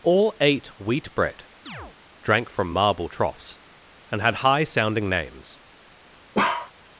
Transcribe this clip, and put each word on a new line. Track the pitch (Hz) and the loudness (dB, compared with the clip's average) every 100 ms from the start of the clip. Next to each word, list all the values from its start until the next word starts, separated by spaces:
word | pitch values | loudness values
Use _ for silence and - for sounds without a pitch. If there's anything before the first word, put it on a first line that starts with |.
All | 170 185 214 - | 4 4 2 2
ate | 147 139 - - | 2 2 -4 -8
wheat | 101 139 - | -2 -2 -2
bread, | - 80 - - - - - - - - - | -2 -2 -4 -20 -20 -18 -16 -16 -20 -20 -8
drank | - 110 117 | 0 0 0
from | - 90 | -4 0
marble | 85 101 95 85 | 2 2 2 -6
troughs, | - 90 - - - - - - - - | -2 -2 -2 -16 -18 -20 -20 -20 -20 -8
and | 107 | 0
had | 113 98 | 0 2
high | 131 143 | 2 2
sounding | 156 123 107 107 101 | 0 0 0 0 0
names. | 90 71 - - - - - - - - - - - - - - - - | -2 -4 -14 -20 -20 -20 -20 -20 -20 -20 -20 -6 0 0 -2 -10 -20 -20